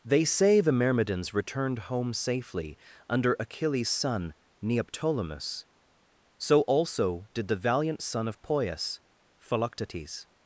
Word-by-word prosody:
They 140 +7 +4
say 200 +6 +7
the 155 - +3
Myrmidons 115 -8 +1
returned 130 +4 -2
home 125 +1 -4
safely 120 - -3 0.3
under 125 +1 +2
Achilles' 120 +1 -1
son 105 - 0 0.3
Neoptolemus; 115 - -2 0.7
so 150 0 +6
also 105 - +1
did 115 -4 -4
the 110 - +1
valiant 140 - 0
son 115 -1 -1
of 110 - -7
Poias, 140 - -2 0.4
Philoctetes. - - -5
120 Hz, 115 wpm, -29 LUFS, 105-140 Hz, 0.7 s, say